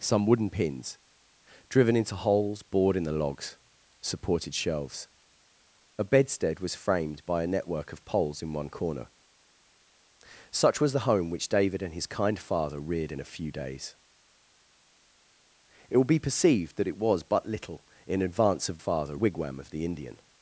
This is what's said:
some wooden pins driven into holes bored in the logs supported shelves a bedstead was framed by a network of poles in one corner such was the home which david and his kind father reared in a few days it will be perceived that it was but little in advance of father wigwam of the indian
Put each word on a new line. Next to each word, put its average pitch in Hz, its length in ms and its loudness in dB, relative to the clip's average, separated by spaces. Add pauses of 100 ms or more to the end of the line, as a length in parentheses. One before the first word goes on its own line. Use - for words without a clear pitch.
some 104 220 2
wooden 110 240 4
pins 80 480 -4 (720)
driven 120 260 6
into 110 200 2
holes 101 480 2
bored 95 340 4
in 90 60 0
the 78 80 -2
logs 76 480 -4 (420)
supported - 540 -2
shelves 76 520 -4 (920)
a 104 40 0
bedstead 95 560 2
was 92 140 -4
framed 80 500 -2
by 85 200 0
a 87 100 0
network 85 400 -4
of 78 100 -16
poles 78 380 -2
in 80 100 -6
one 73 160 -4
corner 71 420 -6 (1400)
such - 320 2
was 143 120 2
the 127 120 -2
home 98 240 2
which 82 200 -6
david 98 340 2
and 85 100 -8
his 85 140 -8
kind 104 320 -2
father 76 400 -2
reared 78 320 -4
in 71 80 -8
a - 140 -12
few 78 180 -6
days 67 440 -10 (2000)
it 120 60 4
will 131 180 6
be 151 100 -2
perceived 127 520 2
that 95 100 0
it 78 100 -4
was 101 240 2
but - 240 0
little 104 400 -8 (220)
in 95 160 0
advance 92 460 2
of 82 100 -10
father 78 400 -2
wigwam 80 440 -2
of 69 100 -14
the 80 160 -4
indian 71 340 -8 (220)